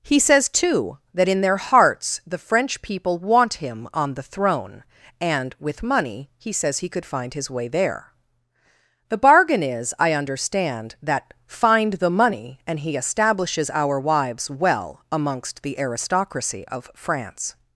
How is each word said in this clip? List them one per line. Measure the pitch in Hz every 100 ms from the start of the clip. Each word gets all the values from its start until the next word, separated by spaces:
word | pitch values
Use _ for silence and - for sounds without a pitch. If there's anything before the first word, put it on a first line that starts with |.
He | - 294
says, | - 277 -
too, | - 359 226 98 135 _
that | 175 185
in | 190
their | 190 190
hearts | - 254 170 - - -
the | - 175
French | - 226 262 -
people | - 190 180 175
want | 190 240 233
him | - 139 113 117
on | 160 143
the | 135
throne, | - - 196 147 95 98 - _ - _
and, | 175 147 127 -
with | 147 -
money, | 233 269 135 107 139 _
he | 226
says | 196 151 135
he | 180
could | 180
find | - 135 123
his | 143 135
way | 127 120
there. | 151 180 82 - _ _ _ _ _ _ _ _ _ _
The | 214
bargain | 269 320 339 262
is, | 139 120 123 -
I | 170
understand, | 151 139 135 - 196 175 117 113 -
that | 147 139 _ -
find | _ - 226 220 214
the | 190 175
money, | 180 233 139 120 131
and | - 160
he | 156
establishes | 139 - - 220 202 175 - 147
our | 156 147 139
wives | 143 156 131 117 -
well | 139 180 120 85 69 _
amongst | 156 147 131 - -
the | 147 135
aristocracy | 135 117 - 180 196 135 - 98 -
of | 123 -
France. | - - 151 101 - - - _